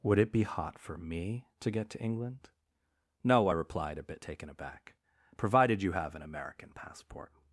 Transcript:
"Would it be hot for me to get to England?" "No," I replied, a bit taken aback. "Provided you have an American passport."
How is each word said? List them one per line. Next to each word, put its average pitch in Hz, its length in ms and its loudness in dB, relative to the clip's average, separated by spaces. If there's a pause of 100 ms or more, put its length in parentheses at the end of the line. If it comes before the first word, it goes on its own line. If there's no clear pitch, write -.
"Would 101 160 6
it 110 120 4
be 110 120 4
hot - 360 -4
for 80 180 -12
me 85 500 -6 (120)
to - 100 -2
get 107 220 -2
to - 80 -12
England?" 120 500 -4 (720)
"No," 120 260 6
I 95 60 4
replied, 78 460 -2
a 80 40 -10
bit 76 200 -14
taken 78 300 -12
aback. - 460 -16 (400)
"Provided 113 460 4
you 92 100 2
have 78 220 -4
an 76 80 -12
American 76 520 -12
passport." - 580 -16 (200)